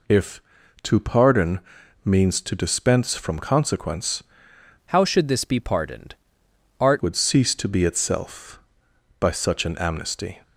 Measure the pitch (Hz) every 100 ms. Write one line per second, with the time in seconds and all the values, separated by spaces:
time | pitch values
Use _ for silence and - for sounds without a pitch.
0 | _ 101 - - _ _ _ _ - 110
1 | - 120 131 123 85 92 - - _ _
2 | 101 95 95 - - - 87 - 127 123
3 | 120 - - 80 - 139 151 98 - 82
4 | - - _ _ _ - - _ _ 180
5 | 190 196 147 127 - 123 - 92 76 60
6 | - - _ _ _ _ _ _ 131 143
7 | 87 - - 139 123 - 101 98 85 -
8 | - 87 - - - - _ _ _ _
9 | _ _ 95 - - 85 85 82 85 80
10 | - - 92 - _